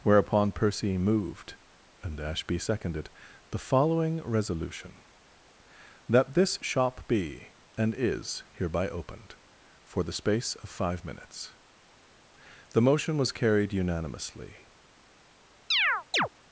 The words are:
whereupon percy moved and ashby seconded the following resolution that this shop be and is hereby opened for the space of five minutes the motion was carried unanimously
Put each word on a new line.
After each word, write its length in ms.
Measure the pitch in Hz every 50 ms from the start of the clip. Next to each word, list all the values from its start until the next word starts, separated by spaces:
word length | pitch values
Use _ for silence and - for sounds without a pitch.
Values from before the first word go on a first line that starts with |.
| -
whereupon 480 | 110 104 104 95 - - 104 104 101
percy 460 | - - 113 104 - - - 101 95
moved 600 | 90 90 101 110 107 95 69 - - - - - - - - - - - - - -
and 180 | - 87 76 73
ashby 380 | 76 76 80 - - - 90
seconded 520 | 82 - - 110 101 - 92 78 78 73 - - - - - - - - -
the 80 | - -
following 580 | - - 139 131 143 160 165 165 160 160 160 165 -
resolution 800 | 117 113 110 101 - 90 80 82 80 - - - - - - - - - - - - - - - - - - - - - - - - - - - -
that 240 | 110 123 131 - 135
this 240 | 170 190 185 - - -
shop 440 | - - 135 127 123 - - -
be 420 | - 120 104 90 73 65 62 - - - - - - -
and 160 | - 110 110 107
is 480 | 127 131 101 73 57 53 - - - - -
hereby 380 | - - 95 82 80 87 92 -
opened 460 | - 87 82 - - - - - - - - _ - - - - - - _
for 200 | - - 95 85
the 140 | 85 87
space 380 | - - 107 104 117 - - -
of 140 | - - -
five 360 | - - 101 87 90 87 -
minutes 480 | 80 - - - - - - - - - - - _ _ _ _ _ - - - - - - _ - - - - - - - - -
the 100 | - 113
motion 360 | 117 131 139 - - - 156
was 160 | 147 135 - -
carried 400 | - 123 113 107 104 104 101 98
unanimously 960 | 95 90 90 85 82 82 73 58 - - - - - 62 - - - - - - - - - _ - - - - - - - - - - - - - - _ - - 762 554 480 403 - - - - - - _ - - -